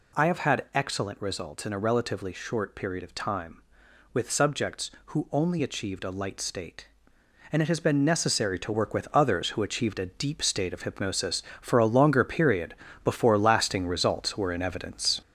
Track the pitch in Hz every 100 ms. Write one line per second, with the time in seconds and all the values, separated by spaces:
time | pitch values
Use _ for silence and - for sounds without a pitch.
0 | _ - 156 175 151 131 - 139 - -
1 | 101 - 101 - 82 73 - 101 110 120
2 | 117 104 98 - - 117 98 - 101 92
3 | 87 - - 98 82 - _ _ - -
4 | _ 127 - - 147 135 101 - - -
5 | - 156 - 143 170 175 127 - 104 92
6 | 95 95 98 - - 98 82 - - _
7 | _ _ _ _ - 151 160 160 160 143
8 | 143 - - - 107 92 - 107 104 101
9 | - 143 139 87 - - 98 - 113 98
10 | 90 - 143 156 - - 92 87 101 -
11 | 98 - 92 - - - - 123 113 123
12 | 151 131 110 - 160 95 82 - - -
13 | - - 123 107 107 110 - 101 90 87
14 | 113 85 - - 95 87 90 87 85 -
15 | - - _